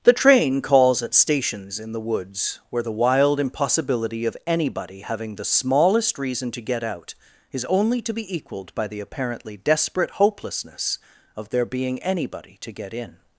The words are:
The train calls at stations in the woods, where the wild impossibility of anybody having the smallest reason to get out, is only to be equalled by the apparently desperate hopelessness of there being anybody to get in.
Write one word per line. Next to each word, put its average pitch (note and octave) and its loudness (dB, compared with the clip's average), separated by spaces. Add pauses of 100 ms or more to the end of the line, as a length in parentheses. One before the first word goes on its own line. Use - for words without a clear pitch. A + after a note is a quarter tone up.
The B2 8
train D3+ 4
calls B2+ 6
at A#2 -6
stations G#2 0
in A2 -8
the A2+ -4
woods, G2+ -4 (120)
where A#2+ -2
the A2+ -4
wild C3 4
impossibility B2+ 0
of A2+ 0 (120)
anybody G#2 -2
having G#2+ -6
the G#2 -8
smallest E3 2
reason B2+ -4
to A#2+ -10
get A#2 -4
out, F#2+ -8 (360)
is B2 -4
only A3 2
to A3 -4
be G3+ -6
equalled G2 -8
by A2 -2
the G#2 -6
apparently A2+ -6
desperate D#3 0
hopelessness - -2 (360)
of G#2+ -8
there B2 2
being B2+ -2
anybody B2+ -4
to A2+ -10
get G2+ -10
in. G2+ -8 (200)